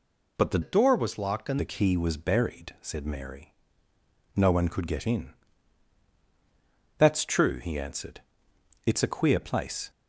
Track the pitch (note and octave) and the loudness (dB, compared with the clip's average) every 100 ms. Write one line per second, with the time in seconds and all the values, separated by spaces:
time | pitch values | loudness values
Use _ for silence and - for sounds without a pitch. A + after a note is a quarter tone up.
0 | _ _ _ - F2 F2+ - G3 C4 A3+ | _ _ _ -2 2 2 2 4 4 4
1 | A2+ - G2 G#2+ - C#3 C#3 - G2 F2+ | 0 -2 -4 -4 -4 -4 -4 0 2 2
2 | E2+ D#2 F#2 G#2+ A#2 - - - - D#2 | 0 -2 0 0 0 -6 -18 -16 -10 -8
3 | D2 C#2 C2+ C#2 - _ _ _ _ _ | -6 -6 -8 -14 -20 _ _ _ _ _
4 | _ _ _ - G2 F2 F2 - E2+ D2 | _ _ _ 2 4 4 2 -2 -4 -4
5 | A2 A2+ D2 - _ _ _ _ _ _ | -2 -4 -6 -18 _ _ _ _ _ _
6 | _ _ _ _ _ _ _ _ _ _ | _ _ _ _ _ _ _ _ _ _
7 | D3+ - - - C#3 C2 E2+ D2+ C#2 - | 4 4 -2 0 0 0 -6 -6 -6 -10
8 | - - _ _ _ _ _ _ - - | -12 -16 _ _ _ _ _ _ -2 0
9 | B2 - D#3 F#2+ - G#2+ C2 - - _ | -2 0 2 2 0 -6 -4 -10 -12 _